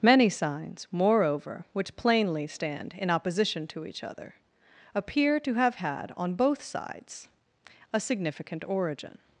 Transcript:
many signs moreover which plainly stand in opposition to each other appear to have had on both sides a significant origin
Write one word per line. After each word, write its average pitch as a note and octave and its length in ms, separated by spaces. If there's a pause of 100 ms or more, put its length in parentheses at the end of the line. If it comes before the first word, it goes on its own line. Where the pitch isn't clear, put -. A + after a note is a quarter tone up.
many B3 260
signs D#3 640
moreover F3 800
which G3 220
plainly G3 520
stand - 500
in F#3+ 140
opposition E3+ 560
to D#3 180
each - 180
other - 300 (640)
appear C#4+ 440
to C#4 140
have A#3+ 220
had D3+ 420
on F3+ 160
both C4 300
sides - 640 (680)
a A3 60
significant E3 680
origin F3+ 520 (220)